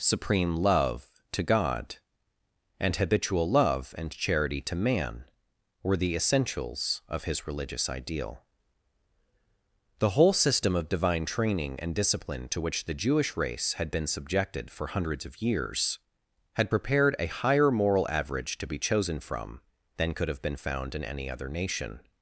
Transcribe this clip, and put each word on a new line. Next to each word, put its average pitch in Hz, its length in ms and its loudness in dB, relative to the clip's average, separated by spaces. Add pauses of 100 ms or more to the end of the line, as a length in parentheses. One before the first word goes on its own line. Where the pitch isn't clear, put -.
Supreme 92 520 2
love 80 500 2 (260)
to - 120 -2
God 78 540 0 (800)
and 92 160 2
habitual 90 520 2
love 87 480 2
and 82 140 -6
charity 76 520 0
to - 140 -6
man 85 500 -2 (580)
were 95 120 2
the 87 200 0
essentials 82 920 -2
of - 180 -4
his 78 200 -2
religious 71 420 -4
ideal. 65 540 -6 (1600)
The 110 100 4
whole 156 240 6
system 104 420 2
of 82 140 0
divine 85 360 2
training 87 520 0
and 80 160 -4
discipline 73 540 -2
to 87 140 -4
which 80 240 -2
the 80 100 -4
Jewish 139 420 0
race 67 360 -2
had 80 180 -4
been 80 160 -2
subjected 71 640 -2
for - 160 -6
hundreds 80 360 -2
of - 160 -14
years 92 600 0 (540)
had 110 180 0
prepared 139 500 2
a 85 80 -2
higher 139 460 2
moral 101 360 4
average 69 500 -2
to 71 100 -6
be 71 100 -4
chosen 87 400 0
from 57 440 -8 (340)
than 82 180 0
could 80 140 0
have 71 140 -4
been 73 140 -2
found 67 380 -4
in 76 100 -4
any 67 240 -6
other 67 200 -6
nation. 73 540 -4 (200)